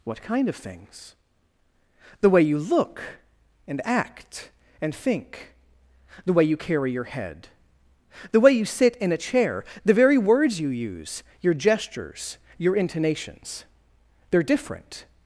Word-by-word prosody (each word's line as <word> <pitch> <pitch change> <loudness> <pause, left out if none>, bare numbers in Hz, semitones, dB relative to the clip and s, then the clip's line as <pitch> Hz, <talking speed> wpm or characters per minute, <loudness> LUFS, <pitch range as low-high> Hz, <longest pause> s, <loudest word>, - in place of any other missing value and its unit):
"What 115 -1 -10
kind 245 +3 -1
of - - -6
things?" 90 -3 -17 1.1
"The 200 - +7
way 185 -2 +7
you 150 -1 +2
look 155 - -1 0.7
and - - -6
act - - -4 0.3
and 155 -2 -5
think. - - -6 0.7
The 185 - +1
way 170 -2 +6
you 155 0 +1
carry 145 -5 -2
your 125 -1 -5
head. - - -11 0.8
The 225 - +6
way 275 +4 +9
you 230 -5 +1
sit 240 +4 +2
in 195 -6 -2
a 165 - 0
chair. 245 +5 -1 0.2
The 220 - +6
very 260 +5 +6
words 235 - +3
you 150 -3 -3
use, 95 - -8 0.2
your 175 -1 +2
gestures, 215 +7 -2 0.2
your 180 +2 +1
intonations. 160 -6 -4 0.7
They're 175 -2 +4
different." 290 - -4
180 Hz, 140 wpm, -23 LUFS, 150-230 Hz, 1.1 s, way